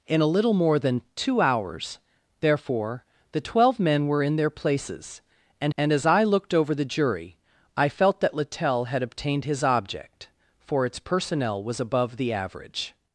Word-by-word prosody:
In 160 +1 +2
a - - +5
little 205 +9 +3
more 165 -6 +4
than 125 -4 -1
two 255 -5 +1
hours 110 - -1 0.4
therefore, 125 -7 -1 0.3
the 155 - -2
twelve 240 - +4
men 150 -5 +2
were 145 0 +1
in 145 +2 +1
their 155 -1 +2
places 145 -4 -4 0.4
and 145 +2 -1
and 150 +1 +1
as 145 +1 +1
I 190 +7 +6
looked 195 -3 +1
over 155 -1 +3
the 145 0 -2
jury, 115 - -2 0.4
I 145 0 +4
felt 195 +4 +2
that - - +1
Littell 145 -4 -1
had 130 0 -2
obtained 140 +3 -3
his 150 0 -3
object, 120 -7 -2 0.3
for 135 -4 -1
its 125 - -4
personnel 140 - -2
was 120 +1 -6
above 125 -1 -1
the 120 -3 -2
average. 95 -3 -6
145 Hz, 175 wpm, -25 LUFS, 125-160 Hz, 0.4 s, I